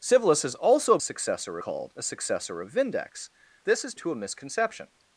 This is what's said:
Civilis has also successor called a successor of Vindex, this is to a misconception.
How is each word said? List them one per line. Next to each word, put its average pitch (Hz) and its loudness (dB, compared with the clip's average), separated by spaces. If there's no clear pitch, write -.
Civilis 220 6
has 127 -4
also 220 4
successor - -6
called 76 -6
a - -10
successor - -4
of 95 -10
Vindex, 208 -4
this 220 2
is 175 -10
to 170 -4
a 135 -2
misconception. 139 -6